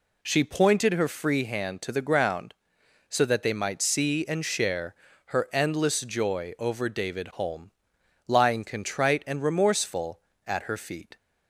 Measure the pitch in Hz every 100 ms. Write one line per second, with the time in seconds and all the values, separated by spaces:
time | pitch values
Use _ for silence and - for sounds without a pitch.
0 | _ _ - 156 139 - 196 208 220 175
1 | 151 - 156 143 120 110 95 95 - 127
2 | 135 151 117 90 - - _ _ _ _
3 | _ - 131 120 113 107 101 95 - -
4 | 147 147 151 160 156 - 107 90 85 _
5 | _ _ _ 131 - 135 151 156 156 -
6 | 123 113 107 92 87 - 117 113 120 110
7 | 95 90 120 - 92 80 85 _ _ _
8 | _ _ - 123 123 113 107 113 98 -
9 | 139 147 - 143 147 170 202 208 - 92
10 | 82 85 _ _ - 95 - 107 - 87
11 | - - _ _